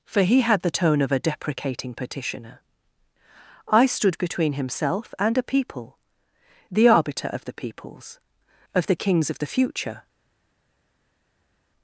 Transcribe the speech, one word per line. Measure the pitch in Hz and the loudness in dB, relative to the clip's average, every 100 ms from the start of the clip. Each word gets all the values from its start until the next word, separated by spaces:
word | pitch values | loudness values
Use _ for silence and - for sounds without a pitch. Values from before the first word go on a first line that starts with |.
For | _ 208 | _ 0
he | 180 262 | 4 4
had | 226 202 | 4 2
the | 175 - | 0 0
tone | 170 147 | 2 2
of | 135 | 2
a | 135 | 0
deprecating | - - - 135 139 127 127 | 0 -2 -6 -6 -6 -6 -10
petitioner. | 120 127 - - - 113 123 _ _ _ _ _ _ _ - - - - | -10 -8 -8 -8 -10 -14 -20 _ _ _ _ _ _ _ -20 -20 -20 2
I | 214 | 4
stood | 262 - 208 165 | 4 2 0 0
between | 175 - 156 | -4 0 0
himself | 139 131 - 143 185 - - | 0 -6 -4 -2 -4 -8 -4
and | 214 233 | 0 0
a | |
people, | - 269 247 131 117 _ _ _ _ _ _ _ _ | 0 -2 -2 -10 -12 _ _ _ _ _ _ _ _
the | 190 233 | 4 6
arbiter | 175 - - - | 6 2 -6 -6
of | - | -6
the | - | -8
peoples, | - 120 - - 113 - - _ _ _ _ _ | -8 -10 -10 -16 -16 -20 -20 _ _ _ _ _
of | 185 170 | -2 0
the | 180 | 0
kings | 202 170 147 | 2 2 2
of | 147 | -2
the | 147 | -4
future. | - 254 - - 110 _ _ _ _ _ _ _ _ _ _ _ _ _ _ _ _ _ _ | 0 0 -2 -8 -10 _ _ _ _ _ _ _ _ _ _ _ _ _ _ _ _ _ _